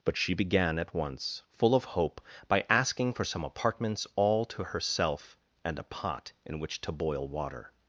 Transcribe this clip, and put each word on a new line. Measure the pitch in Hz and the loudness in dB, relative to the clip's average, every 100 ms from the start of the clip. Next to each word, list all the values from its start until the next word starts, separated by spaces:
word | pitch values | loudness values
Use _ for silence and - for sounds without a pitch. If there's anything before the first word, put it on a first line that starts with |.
But | - - | 0 0
she | - | 0
began | 90 95 95 87 80 | 0 4 4 4 0
at | 82 | -2
once, | 85 73 67 - - _ | -2 -4 -4 -8 -10 _
full | _ 117 | _ 4
of | 127 - | 4 2
hope, | 92 80 - - - - | 0 0 -2 -20 -20 0
by | 98 - | 0 4
asking | 113 131 - 123 | 4 4 0 -2
for | - 101 | 0 -4
some | - | -2
apartments | 71 - 117 - 113 107 - - | -6 0 0 0 -4 -4 -4 2
all | 101 110 117 | 4 2 0
to | - | -6
herself | 92 85 - - 85 73 - - _ _ | -4 -4 -4 0 0 0 -8 -20 _ _
and | 85 73 | -6 -6
a | |
pot | - - - 69 - _ - | -8 -6 -4 -6 -10 _ -10
in | 78 | -6
which | 78 - | -6 -6
to | - | -8
boil | 76 80 69 69 | -2 -2 0 -4
water. | 73 71 64 57 _ | -4 -4 -6 -14 _